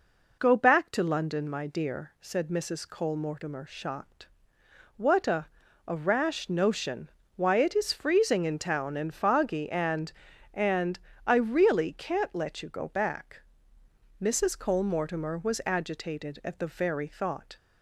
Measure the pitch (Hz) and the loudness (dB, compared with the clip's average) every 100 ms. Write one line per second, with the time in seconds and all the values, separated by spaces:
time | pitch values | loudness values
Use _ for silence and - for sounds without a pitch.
0 | _ _ _ _ 247 247 254 311 - - | _ _ _ _ 4 8 8 6 4 -2
1 | 170 156 160 151 147 143 147 165 151 127 | 0 0 0 -2 -4 -4 -4 -4 -4 -4
2 | 151 _ - 185 156 170 - 165 - - | -10 _ -6 -4 -2 -2 -2 -8 -8 -6
3 | 160 156 151 151 156 139 147 - 156 135 | -4 -2 -4 -6 -8 -10 -12 -10 -8 -8
4 | - _ - _ _ _ _ - - - | -12 _ -20 _ _ _ _ -20 -20 -2
5 | 233 370 - 165 156 _ _ _ - 165 | 2 4 2 -2 -2 _ _ _ -6 -2
6 | 156 233 320 - - 175 202 - - 123 | 2 2 0 -2 -4 2 2 0 -6 -8
7 | 151 _ _ - 185 202 320 415 415 - | -12 _ _ -2 2 4 4 0 -2 -4
8 | 285 359 440 202 165 151 180 151 139 147 | 2 4 4 2 0 -2 -2 -2 -2 -4
9 | 156 - 202 262 302 160 151 175 165 160 | -6 0 2 2 2 -4 -4 -2 0 -2
10 | 165 - - - - - 202 185 175 185 | -4 -10 -20 -20 -14 -2 0 2 0 -4
11 | - - - 240 226 269 415 196 165 - | -12 -8 2 2 4 4 6 6 0 -6
12 | - 359 415 175 156 - 160 - 156 190 | -4 -2 -2 -2 -4 -6 -10 -8 -4 -2
13 | 202 - - - _ _ _ - - _ | -2 -4 -14 -20 _ _ _ -20 -20 _
14 | _ - 196 226 381 - - 185 202 165 | _ -4 -2 0 -2 -2 0 2 2 0
15 | 151 165 156 170 214 226 - 180 165 156 | -2 -4 -4 -4 -4 -2 -2 -2 -2 -8
16 | - 151 151 143 170 - 165 - 180 147 | -6 -6 -8 -8 -10 -6 -8 -2 -2 -2
17 | 147 - 190 139 - - _ _ | -6 -4 -4 -4 -10 -20 _ _